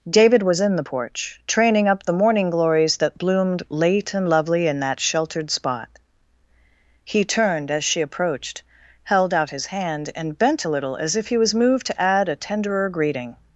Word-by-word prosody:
David 225 +6 +7
was 180 -2 +2
in 200 -2 +1
the 155 - -2
porch, 125 -4 -7
training 220 -2 +3
up 195 0 +1
the 175 - 0
morning 200 -1 +2
glories 160 -2 +2
that 155 -1 -1
bloomed 185 0 0
late 175 +7 0
and 190 -3 -1
lovely 165 +1 +2
in 140 -2 -2
that 135 -1 -3
sheltered 160 -1 -1
spot. 125 -6 -3 1.1
He 210 -2 0
turned 175 -9 0
as 150 0 -2
she 165 - +1
approached, 180 - -4 0.4
held 185 -2 +2
out 155 -4 +1
his 140 -1 -5
hand, 160 -6 -6
and 160 -2 -8
bent 275 - +2
a 165 - -4
little 140 -3 -3
as 160 +5 -1
if 220 - -3
he 235 - 0
was 225 -1 +3
moved 250 +2 +2
to 210 - -5
add 195 0 +2
a - - -1
tenderer 200 +3 -3
greeting. 145 -7 -4
175 Hz, 185 wpm, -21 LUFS, 155-205 Hz, 1.1 s, David